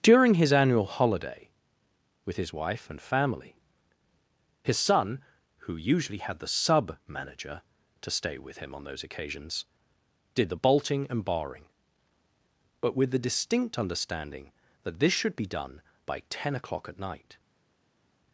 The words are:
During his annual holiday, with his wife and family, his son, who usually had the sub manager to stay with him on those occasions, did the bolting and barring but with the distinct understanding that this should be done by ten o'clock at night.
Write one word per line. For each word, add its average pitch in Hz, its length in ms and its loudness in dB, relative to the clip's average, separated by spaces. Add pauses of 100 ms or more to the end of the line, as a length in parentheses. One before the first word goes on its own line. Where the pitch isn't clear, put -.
During 240 300 10
his 165 180 6
annual 131 360 6
holiday, 98 600 0 (760)
with 92 100 -6
his 87 160 -4
wife 82 380 -6
and 76 100 -12
family, 131 540 -2 (1080)
his - 160 0
son, 127 400 2 (460)
who 87 100 -6
usually 104 420 0
had 90 220 -10
the - 80 -12
sub 110 500 2 (100)
manager 76 540 -12 (400)
to - 80 -10
stay 76 300 -4
with 67 180 -16
him 67 160 -12
on 71 100 -12
those 69 200 -12
occasions, 73 640 -10 (680)
did 110 160 2
the 92 60 -6
bolting 139 560 2
and 113 160 -4
barring 78 380 -4 (1200)
but 120 140 0
with 131 160 2
the 131 60 0
distinct 226 600 -2
understanding 78 760 -6 (320)
that 87 160 -8
this 165 120 2
should - 240 -4
be 107 100 -4
done 69 360 -8 (240)
by 67 240 -6
ten - 240 -6
o'clock 123 340 -8
at - 120 -16
night. 95 380 -12 (960)